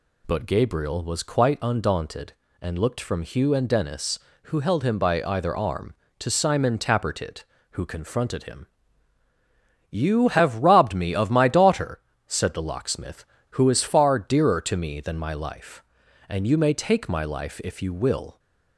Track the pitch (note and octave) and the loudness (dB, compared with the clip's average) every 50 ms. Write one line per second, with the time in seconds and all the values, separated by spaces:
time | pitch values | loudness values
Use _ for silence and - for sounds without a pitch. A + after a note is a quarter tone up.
0 | _ _ _ _ _ - E2 D#2 A2+ - F#2+ G#2+ B2+ A2+ - D#2 D2+ D2 D2+ F2 | _ _ _ _ _ -4 -2 -2 -2 0 2 2 2 2 0 -4 -4 -4 -4 -4
1 | E2+ E2 E2+ - - - - - A#2+ C#3 D3 - A#2 A#2 A#2+ A#2 G2 G#2+ F#2+ E2+ | -4 -4 -6 -6 -8 -4 2 2 4 4 2 -2 -4 -2 -2 0 0 0 0 0
2 | D#2+ D2+ - - - - _ _ _ _ _ _ - F2+ F2 F2 G2+ B2+ - - | -2 -6 -8 -12 -14 -14 _ _ _ _ _ _ -8 -6 -2 0 -2 -2 -2 -6
3 | - - G2 E2+ E2 - - B2+ C3 D3 C#3+ C3+ C3 A2 B2 A2 E2 C#2+ D2 - | -6 -4 -4 -4 -4 -4 -2 0 0 2 0 0 0 0 0 0 0 -2 -6 -8
4 | - - - - _ _ _ _ _ - - D3+ C3 F3+ F3+ D#3 B2 B2+ A2 G2 | -6 -6 -6 -8 _ _ _ _ _ -4 -4 -2 0 0 0 0 0 0 0 2
5 | F#2+ F2+ E2+ D#2+ - - G2 F#2+ E2+ E2+ - - G#2+ F2+ C#2 - - - - _ | 2 2 2 0 0 -2 -2 -2 -2 -2 -4 -2 -4 -4 -4 -6 -10 -12 -18 _
6 | _ _ _ _ - B2 - - - D#3 D3 C#3+ C3+ B2+ A#2 G#2+ - - A2+ G#2+ | _ _ _ _ -6 -4 -2 -2 0 0 2 2 2 2 0 0 2 2 2 2
7 | - D#2 - - - - - - - _ _ _ _ _ - - F2+ - - D#2+ | 2 -4 -8 -8 -12 -12 -12 -18 -20 _ _ _ _ _ -6 -6 -6 -6 -6 -10
8 | D2 - - A#2+ B2 A#2 - D2+ - - A1+ C2+ - _ _ _ _ _ _ _ | -10 -4 -2 -2 -2 -2 -4 -8 -8 -12 -14 -16 -18 _ _ _ _ _ _ _
9 | _ _ _ _ _ _ _ _ _ _ _ _ _ _ _ _ _ _ - G2+ | _ _ _ _ _ _ _ _ _ _ _ _ _ _ _ _ _ _ -4 -2
10 | B2 F#3 G#3+ A#3 B3 A#3+ - E3 E3+ C#3+ A2+ A2 C3+ E3+ G3 F#3+ D3+ A2 G2+ F2+ | 0 2 2 2 2 4 4 4 4 4 2 2 6 8 8 8 6 4 0 -2
11 | F2 E2+ E2 G2 A2 G2 A#2+ B2+ C3 B2+ B2+ E3+ F#3+ F#3+ F3 - F2 - - _ | -2 0 0 0 0 2 4 4 4 6 6 6 6 6 4 2 -6 -10 -10 _
12 | _ _ _ _ _ _ - - - F2+ - E2+ D#2+ D2+ B1+ B1 - - - - | _ _ _ _ _ _ -2 -2 -2 0 -2 -4 -6 -6 -8 -8 -6 -8 -8 -8
13 | - C2+ - - - _ _ _ _ _ - - C3 C3 B2+ - - - - D#3+ | -8 -14 -14 -16 -20 _ _ _ _ _ 0 2 4 4 2 0 -4 0 2 4
14 | D3 C#3+ C3+ A#2+ F#2 _ C3 D3 D#3 B2+ F2+ D#2+ - - G2+ F2+ E2 D#2 D2 D2 | 4 4 2 0 0 _ 2 4 4 4 2 0 -2 -2 -2 -2 -2 -4 -6 -6
15 | - - E2 D#2+ D#2 D#2 D#2 D2 D#2 C#2 - - - - - - _ _ _ _ | -6 -6 -6 -4 -4 -4 -4 -6 -6 -8 -8 -12 -16 -20 -20 -20 _ _ _ _
16 | _ _ _ _ _ - - G2 F#2+ A2+ D3 D#3+ D#3 D3+ D3+ - - - A3+ A3+ | _ _ _ _ _ -6 -4 -2 2 2 2 4 4 2 2 0 0 0 0 0
17 | - - F2 D#2 D#2 D2+ D2 C#2 C#2+ D2 - - - F#2 - - G2 F#2 F2+ F2+ | 0 -4 -4 -2 -2 -4 -6 -6 -8 -8 -10 -10 -10 -10 -8 -6 -6 -6 -2 0
18 | A2 C3+ G2 - - - - _ _ _ _ _ _ _ _ | 0 0 0 0 -4 -12 -18 _ _ _ _ _ _ _ _